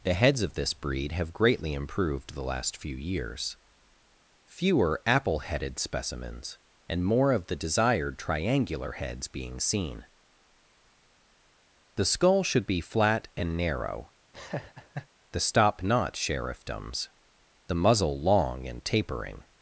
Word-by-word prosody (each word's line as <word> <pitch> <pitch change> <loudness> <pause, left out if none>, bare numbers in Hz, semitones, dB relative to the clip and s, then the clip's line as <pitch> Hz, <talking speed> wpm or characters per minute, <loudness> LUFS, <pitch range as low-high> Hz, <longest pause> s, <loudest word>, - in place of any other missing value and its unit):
The 90 - +2
heads 130 +5 +6
of 95 -8 -2
this - - 0
breed 70 +1 -4
have 85 -1 -4
greatly 110 -8 +3
improved 70 0 -3
the 70 - -8
last 65 -1 -2
few 70 -4 -9
years; 85 +8 -5 0.9
fewer - - +2
"apple - - +3
headed" 70 -2 -6
specimens, - - -5 0.3
and 90 +2 -1
more 125 +7 +5
of 110 -9 +1
the - - -4
desired 80 - +2
triangular 115 - -1
heads 60 +2 -6
being 65 -1 -10
seen. 85 - -1 1.9
The - - +2
skull 185 +2 +6
should 170 - +2
be 95 -4 0
flat 110 +4 +2
and 85 -1 -2
narrow, 85 -6 -3 1.2
the - - -4
stop 105 -4 +4
not 120 +5 +2
sheriffdoms, 65 0 -4 0.6
the 90 - -1
muzzle 90 -7 +4
long 75 -9 +3
and - - -11
tapering. - - -2
85 Hz, 125 wpm, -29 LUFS, 70-105 Hz, 1.9 s, heads